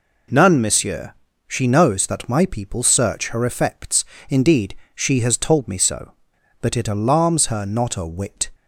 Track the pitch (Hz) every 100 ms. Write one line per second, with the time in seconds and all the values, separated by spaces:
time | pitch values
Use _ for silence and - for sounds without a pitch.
0 | _ _ _ 123 185 151 110 - 107 80
1 | - _ _ _ _ - 127 135 165 95
2 | - 101 - 127 190 107 98 110 127 -
3 | 113 - - 117 120 - 147 _ - -
4 | - - - 135 131 147 98 - - -
5 | - 127 120 113 - 156 113 98 - -
6 | - _ _ _ _ _ 117 120 110 104
7 | 110 156 170 165 - 107 101 110 120 -
8 | 82 85 101 _ - -